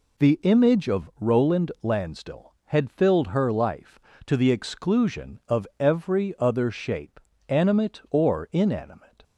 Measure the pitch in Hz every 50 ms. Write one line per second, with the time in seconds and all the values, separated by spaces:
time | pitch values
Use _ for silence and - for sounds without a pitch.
0 | _ _ _ _ 143 139 156 - - 180 214 240 247 240 247 208 - 123 101 95
1 | 80 - _ _ 107 113 117 117 139 151 175 180 175 147 - _ - 113 113 104
2 | 92 82 76 - - - - - - - _ _ _ _ - 151 143 120 _ -
3 | 190 190 190 175 139 95 101 135 135 123 110 110 117 110 80 71 - - _ _
4 | _ _ - - - - 147 123 127 131 123 107 - - - - - 165 208 240
5 | 240 185 - - 65 69 69 - _ - 120 117 101 - _ _ 139 143 160 170
6 | - - 185 196 202 196 - - 123 123 117 127 123 120 - - - - 104 78
7 | 73 - _ - _ _ _ _ _ - 139 147 175 196 202 208 220 208 - -
8 | _ _ - 147 165 139 90 78 80 _ - 165 202 202 127 82 67 71 - -
9 | - _ _ _ _ _ _